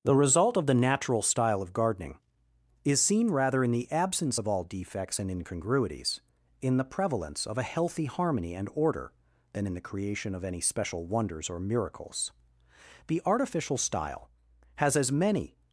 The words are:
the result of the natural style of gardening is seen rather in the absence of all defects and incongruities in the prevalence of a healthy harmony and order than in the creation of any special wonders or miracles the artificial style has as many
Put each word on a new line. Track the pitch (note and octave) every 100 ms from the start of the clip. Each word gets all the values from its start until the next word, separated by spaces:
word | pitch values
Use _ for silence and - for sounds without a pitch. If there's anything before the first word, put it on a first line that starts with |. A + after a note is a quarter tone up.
the | B2+
result | C#3 C#3+ E3 G#3+ A3+
of |
the | C#3+ B2+
natural | B2+ C3+ - A#2
style | - - A#2 G2+
of | F#2
gardening | F#2 A2+ G2 D2 C2+ _ _ _ _ _ _
is | C#3+ C#3
seen | - G#3+ A#3
rather | C#3+ C3+ C3
in | B2
the | A#2+ B2
absence | D#3 F#3 - D3+ A#2
of | G#2+
all | G2
defects | F2 F#2+ F2+ G2 F#2 -
and | G2
incongruities | F2+ E2 F2 F#2+ C#3 G2+ C#2 - - _ _ _ _
in | C3 B2+
the |
prevalence | C3 - F#3+ A#2 D#2 D2
of | - A2+
a | A#2+
healthy | - E3+ -
harmony | D3 - F3 B2+ E2+
and | F2 G2+
order | D3+ D#3 D#2+ B1+ _ _ _ _
than | - G2+
in |
the | F2+ -
creation | G2 G2+ G#2 G#2+
of | F#2
any | F#2 F2
special | - - G#2 F2
wonders | E2+ A2+ G#2 D#2+ D#2
or | F2
miracles | F#2+ A#2 F#2+ - - - - _ _ _ _ - - - -
the | E3
artificial | - A#3 C4+ E3 - C3
style | - G2 D2 - - _ _ _ _
has | - D3
as | C#3+ C3
many | C#3+ G3 F#3+ - _ _